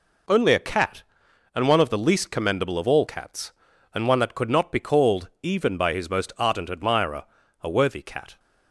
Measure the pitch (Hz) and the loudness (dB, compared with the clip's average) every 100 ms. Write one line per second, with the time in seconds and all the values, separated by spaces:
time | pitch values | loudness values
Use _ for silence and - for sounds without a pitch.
0 | _ _ - 214 214 107 - 220 170 - | _ _ 0 2 4 4 2 -2 -2 -4
1 | _ _ _ _ _ 117 131 156 143 107 | _ _ _ _ _ -2 4 4 4 2
2 | 123 190 - - 104 95 90 85 104 147 | 0 0 -2 -2 -2 0 -2 -2 2 2
3 | 120 - - - - _ _ _ _ - | 0 -8 -12 -14 -14 _ _ _ _ -4
4 | 117 127 117 - 117 147 - - - 147 | 0 2 0 -2 0 0 0 -6 0 2
5 | 127 95 90 _ 170 190 131 90 87 90 | 4 0 -6 _ -6 -2 -2 0 -2 -2
6 | 82 95 - - 117 110 85 87 104 113 | -4 -4 -4 -2 -2 -2 -6 -6 0 0
7 | 87 73 - _ _ _ 85 95 139 73 | 0 -6 -14 _ _ _ -4 0 0 -2
8 | - - - - _ _ _ | -14 -16 -16 -20 _ _ _